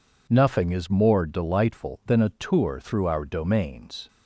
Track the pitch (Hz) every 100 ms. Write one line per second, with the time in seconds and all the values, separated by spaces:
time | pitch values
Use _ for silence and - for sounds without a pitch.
0 | _ _ _ 120 135 - 87 90 87 98
1 | 107 101 80 90 82 92 113 - 69 67
2 | - 117 107 _ - 185 90 65 - 107
3 | 90 78 71 82 80 110 80 58 - -
4 | - _